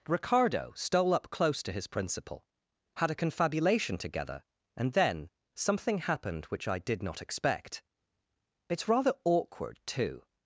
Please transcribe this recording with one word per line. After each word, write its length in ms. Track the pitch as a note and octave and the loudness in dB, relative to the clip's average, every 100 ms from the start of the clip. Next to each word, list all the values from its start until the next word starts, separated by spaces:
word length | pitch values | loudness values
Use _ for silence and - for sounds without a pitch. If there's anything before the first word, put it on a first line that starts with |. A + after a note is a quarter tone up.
| - | -2
Ricardo 640 | E3+ - B3 B3 G2+ C2 | -2 2 4 4 2 -4
stole 380 | - - F3+ F#3 | -8 0 2 4
up 160 | F3 - | 2 0
close 320 | - E3 C#3+ | 0 2 2
to 80 | - | -4
his 160 | F#2+ - | -6 -4
principal; 580 | - F#2 - - C#2+ _ _ _ _ _ - | -4 -2 -4 -8 -12 _ _ _ _ _ -2
had 140 | D#3+ | 0
a 40 | |
confabulation 840 | D#3 E3 - D#3+ D#3 E3 A3+ - F2 | 0 -2 0 0 4 2 2 0 -4
together, 460 | F2 D#2+ C#2 C#2 _ _ _ | -4 -4 -6 -10 _ _ _
and 180 | - B2+ | -2 0
then 360 | D#3+ D#3 E2 D2 _ _ | 4 2 0 -10 _ _
something 460 | - - G3+ - G3+ | -4 -2 0 0 -2
happened 460 | E3+ D#3+ G#2 D#2+ | -2 -2 -2 -6
which 220 | - G2 - | -4 -4 -2
I 120 | F#2 | -2
did 240 | G#2+ G#2 | -2 -2
not 180 | F#2+ - | -2 -6
expect. 640 | - - C#3+ G2+ - - _ _ _ _ _ _ _ _ _ | -10 -2 0 -2 -6 -16 _ _ _ _ _ _ _ _ _
It's 180 | F3 - | -4 2
rather 260 | A#3 C4+ - | 4 4 2
awkward, 560 | E3+ E3+ - - A1+ A#1 | 2 2 2 -8 -8 -8
too. 380 | - - F#2+ B1+ _ _ | -8 -2 -2 -2 _ _